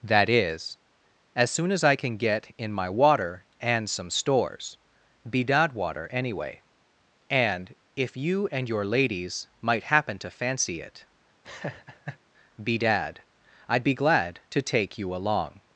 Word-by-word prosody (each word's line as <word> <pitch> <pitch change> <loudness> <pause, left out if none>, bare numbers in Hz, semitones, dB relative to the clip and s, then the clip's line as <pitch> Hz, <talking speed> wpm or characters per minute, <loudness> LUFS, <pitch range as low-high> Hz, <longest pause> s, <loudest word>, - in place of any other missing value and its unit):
That 105 -2 +5
is, 85 -9 +1 0.6
as 120 -1 +4
soon 170 +4 0
as 190 -4 0
I 145 -2 +8
can 130 -5 -5
get 110 0 -1
in 110 -2 -6
my 95 -3 -3
water 100 - +3
and 115 -3 0
some 95 -2 -4
stores, - - 0 0.5
bedad 140 +6 +3
water 105 - -5
anyway. 125 -2 -5 0.7
And 90 0 +1 0.2
if 130 -2 -2
you 185 +9 -1
and 130 -3 -3
your 105 -3 -2
ladies 105 -6 -1
might 115 -1 0
happen 150 -10 +3
to 90 - -10
fancy 130 +6 -2
it, - - -16 1.6
bedad, 115 -1 +1 0.5
I'd 120 +1 +1
be 140 - +3
glad 95 - +2
to - - +1
take - - -1
you 95 -3 -5
along. 105 +3 -3
115 Hz, 135 wpm, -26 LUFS, 100-130 Hz, 1.6 s, I